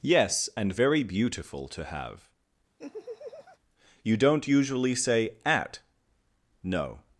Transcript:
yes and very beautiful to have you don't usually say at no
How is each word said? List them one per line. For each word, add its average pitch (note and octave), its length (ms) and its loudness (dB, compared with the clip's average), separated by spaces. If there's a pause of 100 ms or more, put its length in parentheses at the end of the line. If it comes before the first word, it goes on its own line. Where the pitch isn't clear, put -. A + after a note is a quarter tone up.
yes C3+ 540 2
and G#2 160 -2
very C3+ 300 2
beautiful F#2 640 -4
to D#2 180 -10
have B1 420 -12 (1700)
you A2 160 2
don't C#3+ 320 2
usually C3+ 480 2
say A2+ 360 2 (120)
at C#3+ 360 -2 (840)
no D2+ 380 -4 (180)